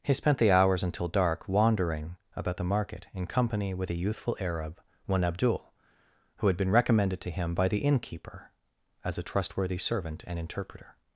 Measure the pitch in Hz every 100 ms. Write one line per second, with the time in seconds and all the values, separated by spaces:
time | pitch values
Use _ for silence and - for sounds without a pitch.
0 | - 135 151 143 110 92 95 92 90 -
1 | 87 101 90 80 - 95 113 104 87 78
2 | 80 87 _ - 92 87 90 104 101 82
3 | - 95 90 - 117 104 98 92 92 85
4 | 92 110 - - 90 82 78 82 _ _
5 | - 95 87 85 123 98 - _ _ _
6 | _ _ _ _ 104 90 92 110 - 110
7 | 98 92 87 82 85 85 92 104 143 139
8 | - 85 - - - _ _ _ _ _
9 | 92 87 85 101 92 - 92 90 - 113
10 | 82 80 - 85 82 - 95 - - _
11 | _